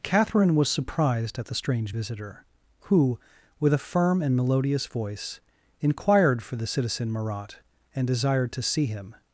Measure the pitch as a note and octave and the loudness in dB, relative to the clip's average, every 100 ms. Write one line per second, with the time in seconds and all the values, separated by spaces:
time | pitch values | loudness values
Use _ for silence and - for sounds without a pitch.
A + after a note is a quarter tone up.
0 | - G3 A3 G#3+ F#3+ D3+ D3 - C3 - | 0 0 2 4 4 4 2 -2 -4 0
1 | D3 A#2 A2+ - A2+ C3 - A#2+ G#2+ A2+ | 0 0 -4 -6 -8 -6 -2 -2 -2 -6
2 | G#2+ G#2+ G#2 F#2 _ _ _ _ - F#3+ | -6 -8 -10 -16 _ _ _ _ 2 4
3 | C3+ A#2+ _ _ _ _ D3 C#3+ - F3 | 4 0 _ _ _ _ 2 2 0 0
4 | F3 F#3 D3 B2+ B2+ C3 C3+ C#3+ - A#2+ | 2 2 2 2 2 2 0 -2 -4 -6
5 | G#2+ G#2 - - _ _ _ _ D3 D3 | -6 -8 -12 -14 _ _ _ _ -2 0
6 | - G3+ E3 A#2+ - A#2+ A2+ - A#2 - | 4 6 6 2 -4 -6 -4 -2 -2 -4
7 | A2+ A2 A2 G2+ G2+ - _ _ _ C3+ | -4 -4 -4 -8 -12 -20 _ _ _ -4
8 | B2+ B2 C#3 C3+ B2 - A#2+ - C#3 G#2+ | -2 0 2 0 0 -4 -4 -2 -2 -4
9 | G2 - _ | -10 -18 _